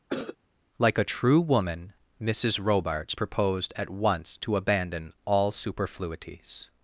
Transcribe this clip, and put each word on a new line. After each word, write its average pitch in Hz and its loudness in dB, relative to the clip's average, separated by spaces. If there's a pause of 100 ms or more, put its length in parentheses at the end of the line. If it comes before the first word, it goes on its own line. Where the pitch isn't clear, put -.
(800)
Like 113 4
a 107 4
true 135 4
woman, 98 0 (260)
Missus 113 0
Robarts 87 0
proposed 98 0
at - -6
once 98 0
to 107 0
abandon 90 0 (120)
all 101 4
superfluities. - -6 (140)